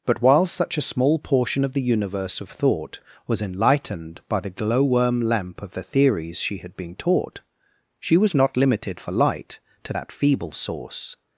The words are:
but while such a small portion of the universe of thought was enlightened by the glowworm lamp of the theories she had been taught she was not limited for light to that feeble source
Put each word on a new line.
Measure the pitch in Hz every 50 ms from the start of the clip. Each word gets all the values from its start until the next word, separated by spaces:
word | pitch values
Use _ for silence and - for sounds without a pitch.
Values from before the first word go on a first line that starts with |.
| _
but | - 113 104
while | 117 127 139 160 185
such | 175 - - 170 - -
a | 151
small | - - - 127 127 139 160 156
portion | - - 143 127 123 - - 139 135
of | 135 131
the | 143
universe | 127 123 117 107 104 95 95 98 95 92 - -
of | 98 -
thought | - - 143 139 104 80 76 - - - _ - - - _
was | - 117 95
enlightened | 107 95 90 92 110 123 143 143 - - 104 82 82 80 82 - _
by | _ 110 95
the | 87 98
glowworm | 90 - 107 104 113 131 143 135 123 123 123 123 123 120
lamp | 117 110 117 107 90 92 90 -
of | 101 92 -
the | 101 90
theories | - - 135 139 135 107 85 80 82 82 -
she | - - 101
had | 95 - 90 _
been | - 90 85 90
taught | - - 180 185 139 - - _ - _ _ _ _ _ _ _ _ _ _ _ _
she | - - 156
was | 185 208 202 -
not | 139 135 - -
limited | 127 135 135 120 104 - 101 90 -
for | - -
light | 90 110 139 139 85 78 - _ - - _ _ _ _ _
to | -
that | - 90 - -
feeble | - - 139 147 139 104 98 80 71
source | - - - 85 73 60 - - - - - - _ _ _ _